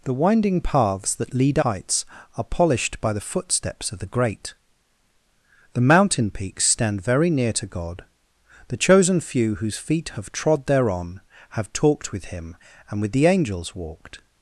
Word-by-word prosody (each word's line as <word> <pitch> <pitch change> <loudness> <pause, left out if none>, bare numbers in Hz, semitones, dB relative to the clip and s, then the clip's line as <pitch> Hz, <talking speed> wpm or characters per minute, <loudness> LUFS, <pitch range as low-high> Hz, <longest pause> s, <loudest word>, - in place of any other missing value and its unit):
The 130 - -3
winding 190 - +2
paths 110 -11 0
that 115 - -8
lead 140 +4 +2
heights 115 - -1 0.3
Are - - -4
polished 165 -9 0
by 110 -1 -2
the 105 -1 -8
footsteps - - -2
of - - -12
the 95 - -12
great. 120 -5 -3 1.2
The 120 - -2
mountain 155 - +5
peaks 95 -1 -3
stand 105 -4 +2
very 135 - +2
near 125 -7 0
to 110 +1 -2
God: 85 -2 -11 0.6
The - - -7
chosen 185 -2 +5
few 115 -8 -2
whose 110 -1 -5
feet 155 -5 -4
have 100 - -13
trod 155 -4 0
thereon 95 -10 -1 0.3
Have 110 -2 -7
talked 150 -1 0
with 100 -6 -9
Him, 85 -1 -13 0.3
and 105 - -6
with 105 -1 -4
the 135 +4 +3
angels 145 - +1
walked. 80 -3 -14
120 Hz, 160 wpm, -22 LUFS, 100-155 Hz, 1.2 s, mountain